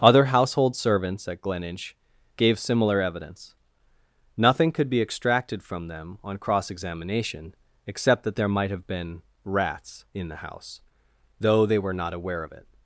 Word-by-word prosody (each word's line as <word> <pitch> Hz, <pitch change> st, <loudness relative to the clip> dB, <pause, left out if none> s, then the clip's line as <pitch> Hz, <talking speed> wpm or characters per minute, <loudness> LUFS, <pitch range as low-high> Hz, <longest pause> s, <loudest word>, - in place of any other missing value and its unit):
Other 130 Hz, +5 st, +10 dB
household 130 Hz, 0 st, +3 dB
servants 100 Hz, -5 st, 0 dB
at 90 Hz, 0 st, -8 dB
Gleninch 90 Hz, -2 st, -6 dB, 0.4 s
gave 115 Hz, -1 st, +4 dB
similar 110 Hz, -4 st, +2 dB
evidence. 85 Hz, -4 st, -7 dB, 0.8 s
Nothing 130 Hz, +8 st, +5 dB
could 150 Hz, -3 st, -1 dB
be 125 Hz, -2 st, +2 dB
extracted 120 Hz, -1 st, -1 dB
from 85 Hz, -2 st, -9 dB
them 85 Hz, +3 st, -12 dB
on 100 Hz, -1 st, -8 dB
cross 100 Hz, 0 st, -1 dB
examination 90 Hz, -1 st, -6 dB, 0.3 s
except -, -, +2 dB
that -, -, -4 dB
there 105 Hz, -, +1 dB
might 100 Hz, -1 st, 0 dB
have 95 Hz, -2 st, -8 dB
been 85 Hz, -2 st, -7 dB, 0.2 s
rats -, -, -3 dB
in 95 Hz, -4 st, -7 dB
the 75 Hz, -1 st, -12 dB
house, -, -, -13 dB, 0.6 s
though 110 Hz, 0 st, +5 dB
they 110 Hz, 0 st, +3 dB
were 100 Hz, -2 st, -2 dB
not 85 Hz, -1 st, -4 dB
aware 85 Hz, -1 st, -6 dB
of 80 Hz, -, -12 dB
it. -, -, -20 dB
100 Hz, 160 wpm, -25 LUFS, 90-115 Hz, 0.8 s, Other